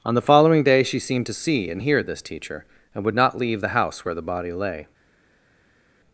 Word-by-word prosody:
On 115 Hz, 0 st, -2 dB
the 120 Hz, -, +2 dB
following 150 Hz, +2 st, +6 dB
day 130 Hz, -1 st, +5 dB
she 130 Hz, +1 st, -3 dB
seemed 125 Hz, -1 st, -4 dB
to -, -, -7 dB
see 135 Hz, -, -2 dB
and 95 Hz, +5 st, -8 dB
hear 145 Hz, +5 st, +1 dB
this -, -, -10 dB
teacher, -, -, -13 dB, 0.3 s
and 100 Hz, 0 st, -8 dB
would 110 Hz, +1 st, -2 dB
not 130 Hz, +1 st, +2 dB
leave 115 Hz, -4 st, -3 dB
the 105 Hz, 0 st, -3 dB
house -, -, -2 dB
where -, -, -5 dB
the 85 Hz, -, -9 dB
body 90 Hz, +1 st, -7 dB
lay. 90 Hz, -5 st, -7 dB
115 Hz, 215 wpm, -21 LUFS, 95-130 Hz, 0.3 s, following